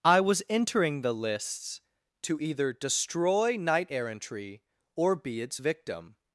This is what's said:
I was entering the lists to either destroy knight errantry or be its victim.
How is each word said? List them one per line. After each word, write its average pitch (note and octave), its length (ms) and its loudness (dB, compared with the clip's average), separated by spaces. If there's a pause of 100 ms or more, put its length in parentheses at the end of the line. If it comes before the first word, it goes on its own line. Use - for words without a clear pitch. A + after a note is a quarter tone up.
I F3 160 8
was F#3+ 300 2
entering G3 520 2
the B2 120 2
lists - 680 -4 (440)
to D#3 160 -2
either C#3+ 340 0
destroy F#3 840 0
knight E3+ 320 0
errantry A2 720 -6 (340)
or F3+ 200 2
be A#2 260 -6
its B2+ 160 -6
victim. G#2+ 640 -6 (160)